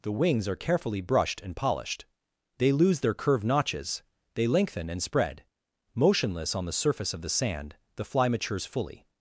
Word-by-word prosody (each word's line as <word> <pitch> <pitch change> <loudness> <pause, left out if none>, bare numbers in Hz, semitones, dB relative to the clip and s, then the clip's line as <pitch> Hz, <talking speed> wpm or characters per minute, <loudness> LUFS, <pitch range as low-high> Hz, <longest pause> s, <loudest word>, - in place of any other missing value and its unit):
The 105 - -4
wings 115 - +2
are 95 - -1
carefully 115 - -1
brushed 90 - +1
and - - -10
polished; - - -2 0.5
they 130 +2 +4
lose 170 +4 +4
their 115 -5 +1
curved 135 -1 +1
notches; 135 +5 0 0.3
they 115 0 +1
lengthen 150 - +1
and 90 +2 -6
spread. - - 0 0.5
Motionless 110 - +2
on 95 -2 -3
the 85 - -6
surface 130 -11 +1
of 85 - -9
the - - -9
sand, 75 0 -1 0.2
the - - -6
fly 130 -2 +2
matures 110 -5 -2
fully. - - -7
115 Hz, 175 wpm, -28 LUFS, 95-145 Hz, 0.5 s, they